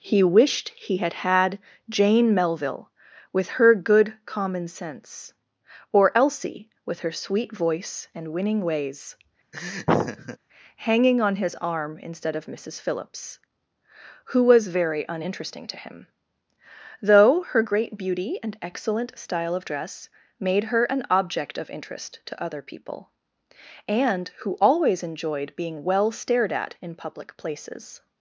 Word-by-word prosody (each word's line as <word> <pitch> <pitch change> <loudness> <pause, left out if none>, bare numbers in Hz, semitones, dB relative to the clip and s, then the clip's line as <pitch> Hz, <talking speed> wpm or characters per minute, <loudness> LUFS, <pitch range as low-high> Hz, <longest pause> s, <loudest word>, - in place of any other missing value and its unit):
He 200 -3 +3
wished 225 - +5
he 450 - -4
had 170 -2 -2
had 185 +1 +2 0.3
Jane 220 +1 +4
Melville, 165 -7 -1 0.4
with 190 +6 -2
her 230 0 +10
good 215 +2 +4
common 185 -4 -4
sense, 170 - -13 0.6
or 200 -2 +6
Elsie, 260 -4 0 0.2
with - - -6
her 165 - -3
sweet 210 +7 -3
voice 170 -4 -3
and 160 -1 -10
winning 205 +4 -1
ways, 150 - -5 1.6
hanging 245 +2 +4
on 200 -3 +1
his 180 -3 -3
arm 155 -2 -5
instead 165 -2 -7
of 155 0 -7
Missus - - -12
Phillips, - - -7 0.9
who 250 -1 +2
was 240 -3 +7
very 170 -4 -1
uninteresting 170 +3 -8
to - - -7
him, - - -16 0.9
though 210 - +8
her 240 -10 +1
great 220 0 -2
beauty 185 0 -4
and 220 -1 -7
excellent 220 +7 -5
style 170 0 -4
of 180 - -4
dress - - -8 0.3
made 200 +5 0
her 230 - +4
an 270 -1 -1
object 185 -1 0
of - - -8
interest - - -11
to - - -9
other - - -7
people, - - -14 0.8
and 210 -5 0
who 195 - -4
always 210 - +4
enjoyed 150 -3 -6
being 165 -2 -7
well 195 +4 +2
stared 240 -1 0
at - - -4
in 170 -2 -11
public 160 -1 -13
places. 155 -3 -10
190 Hz, 135 wpm, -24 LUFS, 170-220 Hz, 1.6 s, her